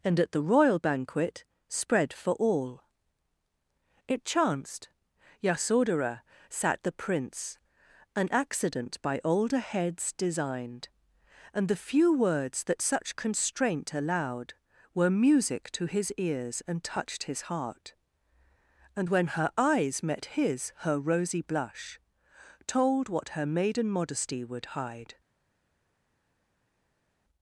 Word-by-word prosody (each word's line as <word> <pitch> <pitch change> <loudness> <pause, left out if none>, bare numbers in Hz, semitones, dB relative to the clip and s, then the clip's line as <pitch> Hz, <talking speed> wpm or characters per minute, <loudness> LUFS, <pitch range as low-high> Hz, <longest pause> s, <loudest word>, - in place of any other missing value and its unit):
And 180 -3 +3
at 170 - +3
the 155 - +1
royal 235 - +6
banquet 155 - -2 0.2
spread - - +2
for 180 - -1
all 140 - 0 1.3
It 260 -1 -1
chanced 315 - 0 0.5
Yasodhara 175 - +2 0.3
sat - - +1
the - - -2
prince - - -4 0.6
An 195 -2 +1
accident 190 - -1
by 140 -1 -2
older 215 +11 +3
heads 180 -6 -2
designed 130 -9 -4 0.7
And 205 -2 +1
the 205 -4 0
few 320 +4 +5
words 155 - +1
that 175 - -1
such 270 - +1
constraint 215 - 0
allowed 145 -6 -2 0.4
Were 180 0 +4
music 250 +7 +4
to 175 - -2
his 205 +2 -1
ears 130 -10 -2
and 175 -1 -5
touched - - -4
his - - -5
heart; - - -7 1.0
And 195 -4 -2
when 180 -3 +2
her 160 0 +1
eyes 245 - +3
met 150 -4 -4
his 145 - 0
her 150 -4 0
rosy 170 +3 0
blush 150 -8 -5 0.7
Told 260 +1 +2
what 165 -5 -3
her 150 -3 -3
maiden 205 +9 +1
modesty 150 -9 -2
would 120 0 -9
hide. 115 -5 -8
175 Hz, 115 wpm, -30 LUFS, 145-215 Hz, 1.3 s, royal